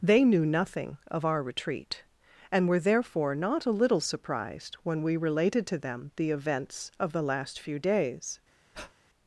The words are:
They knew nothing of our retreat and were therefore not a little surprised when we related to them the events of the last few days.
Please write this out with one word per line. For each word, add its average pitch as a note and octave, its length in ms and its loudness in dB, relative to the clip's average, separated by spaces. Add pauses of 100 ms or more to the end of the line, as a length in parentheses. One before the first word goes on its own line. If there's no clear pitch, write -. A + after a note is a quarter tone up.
They G#3 200 6
knew F#3 240 6
nothing D#3 500 -2 (140)
of D#3 140 -2
our D#3 180 0
retreat - 600 -8 (460)
and F#3 160 4
were F3 120 4
therefore E3+ 560 2
not G#3+ 320 -2
a A3 100 0
little A#3 220 4
surprised A2 800 -6
when D#3+ 220 -2
we D#3+ 120 2
related E3 520 0
to F3+ 120 -4
them C3 380 -8
the D#3+ 160 -2
events C#3+ 580 -4 (120)
of F#3 100 0
the D#3+ 120 -2
last C3+ 360 -4
few D3 200 -6
days. D#3+ 600 -2 (880)